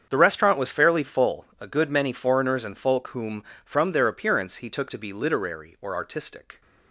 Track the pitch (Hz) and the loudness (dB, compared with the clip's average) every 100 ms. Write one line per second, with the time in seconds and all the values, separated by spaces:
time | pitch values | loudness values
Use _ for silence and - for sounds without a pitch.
0 | _ 135 185 - 202 175 131 - 160 170 | _ 4 4 6 2 2 -2 4 4 4
1 | 139 - 120 76 - _ 104 147 151 143 | 0 2 2 0 -10 _ -4 -2 0 0
2 | 139 120 127 131 131 131 110 95 131 131 | 0 -2 2 2 2 -2 -4 -2 0 0
3 | - 127 110 107 - - _ 143 180 156 | -2 -8 -6 -8 -12 -20 _ 0 2 2
4 | 117 - 214 151 92 - 117 - 135 110 | 0 0 -2 -2 -2 -8 -8 -6 -6 -8
5 | 104 98 147 139 92 80 78 _ 101 90 | -10 -4 -2 -2 -2 -8 -14 _ -6 -6
6 | 87 156 - - _ - _ _ _ | -6 -8 -10 -14 _ -20 _ _ _